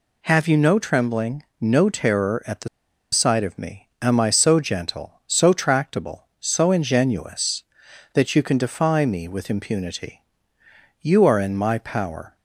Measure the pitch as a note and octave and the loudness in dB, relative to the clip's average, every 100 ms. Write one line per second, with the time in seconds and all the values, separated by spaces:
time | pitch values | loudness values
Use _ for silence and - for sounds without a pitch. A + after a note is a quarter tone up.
0 | _ _ - D#3+ D#3+ D3+ D3+ G#3+ - C3+ | _ _ 0 0 4 4 4 2 0 -2
1 | A#2+ A2+ A2+ C#3+ _ _ A2 B2+ G3+ - | 0 -2 -4 -8 _ _ 2 2 2 0
2 | A#2 G2+ G2 A2+ - G#2 - _ _ _ | 0 0 0 -4 -6 -10 -10 _ _ _
3 | _ - C3 A2+ G2 - F2+ G2 _ _ | _ 0 2 0 -2 -8 -12 -14 _ _
4 | A#2+ A#2+ A2 - D#3+ D#3+ C#3+ F#2 E2+ D2+ | 0 2 2 2 4 2 0 -6 -6 -12
5 | D2+ _ _ - E3 F#3 - C3+ C3+ - | -16 _ _ 2 4 4 0 0 -2 -8
6 | E2 - _ _ - - E3+ F#3 C3 B2+ | -10 -14 _ _ -8 0 2 2 2 0
7 | C3 F#2+ - - - - _ _ - - | 2 -2 -6 -8 -6 -6 _ _ -20 -20
8 | _ - B2+ D#3 C#3 C3 B2 - D#3+ D#3 | _ 0 2 0 2 0 -2 -2 0 2
9 | C#3 F#2 E2+ F#2+ - G2+ - G#2+ F2+ - | 0 -2 -6 -8 -4 -6 -4 -4 -4 -8
10 | - - _ _ _ _ _ - _ _ | -14 -16 _ _ _ _ _ -20 _ _
11 | D3+ G3+ F3 G#2+ G2 G2 G#2+ A2+ - A#2+ | 2 4 6 4 0 -2 -2 -2 -4 -6
12 | F#2 D#2+ D#2+ _ | -6 -10 -16 _